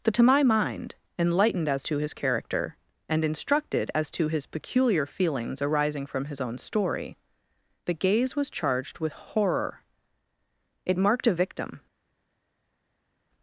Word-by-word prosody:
But 225 - +3
to 235 - +7
my 270 +4 +7
mind, 220 -5 +1 0.2
enlightened 175 -1 +3
as 135 -1 -1
to 150 - -1
his 150 0 -2
character, - - -2 0.3
and 160 0 +1
instructed 285 - 0
as 155 -1 0
to 160 -3 0
his 155 -2 -2
peculiar 200 - +1
feelings 140 -6 -2
arising 150 -1 0
from 135 -1 -4
his 145 -2 -8
own 125 -1 -3
story, 210 +7 -2 0.7
the 175 - 0
gaze 215 - +2
was 285 -1 0
charged 130 +4 -2
with 155 -1 -1
horror. 210 +4 -1 1.0
It 185 - +1
marked 205 +7 +2
a 230 - +6
victim. 180 +2 -3
165 Hz, 140 wpm, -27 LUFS, 150-215 Hz, 1.0 s, to